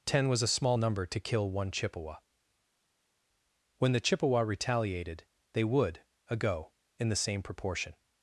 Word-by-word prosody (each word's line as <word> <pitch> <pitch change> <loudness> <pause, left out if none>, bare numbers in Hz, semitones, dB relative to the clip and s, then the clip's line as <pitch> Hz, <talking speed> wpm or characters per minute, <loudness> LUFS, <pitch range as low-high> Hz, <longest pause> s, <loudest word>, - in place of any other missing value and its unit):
Ten 140 -3 +4
was 125 -2 +3
a 120 - +2
small 125 +1 +4
number 110 -5 +1
to 110 +5 -4
kill 105 -1 -1
one 95 0 -3
Chippewa. 80 -3 -5 1.6
When 130 0 +4
the 120 - +3
Chippewa 145 -10 +3
retaliated 100 -6 -1 0.3
they 110 - +2
would 135 +6 +2 0.3
ago 110 -9 -2 0.3
in 115 -1 0
the 105 - 0
same 100 0 +1
proportion. - - -5
110 Hz, 145 wpm, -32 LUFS, 95-125 Hz, 1.6 s, Ten